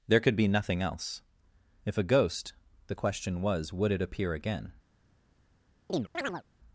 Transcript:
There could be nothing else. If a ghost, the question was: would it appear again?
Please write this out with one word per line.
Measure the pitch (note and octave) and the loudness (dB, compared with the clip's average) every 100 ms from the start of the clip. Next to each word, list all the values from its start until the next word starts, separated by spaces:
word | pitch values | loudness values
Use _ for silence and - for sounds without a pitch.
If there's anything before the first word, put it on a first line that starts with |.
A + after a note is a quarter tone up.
| - | 6
There | A2+ | 6
could | C3 | 6
be | A2 G#2 | 4 4
nothing | G#2 G2+ F2+ | 2 2 -2
else. | F#2 - - - _ _ _ _ _ _ | -2 -4 -10 -12 _ _ _ _ _ _
If | - G#2+ | -4 -2
a | |
ghost, | F2+ C3+ F#2 - - - _ - - | 4 4 4 -2 -12 -16 _ -20 -10
the | |
question | - G2+ - G#2 F2 | -4 -2 -2 -4 -2
was: | G2 F2+ D#2+ | 0 -2 -4
would | F#2 G#2 | -2 0
it | F#2+ | 0
appear | F#2 - F#2 | -2 -2 -4
again? | D#2+ G#2 G2 - - _ _ _ _ _ _ _ _ _ _ _ - G3+ F4+ C4+ E3+ - _ - | -2 -4 -6 -8 -16 _ _ _ _ _ _ _ _ _ _ _ -4 -4 -6 -6 -8 -12 _ -20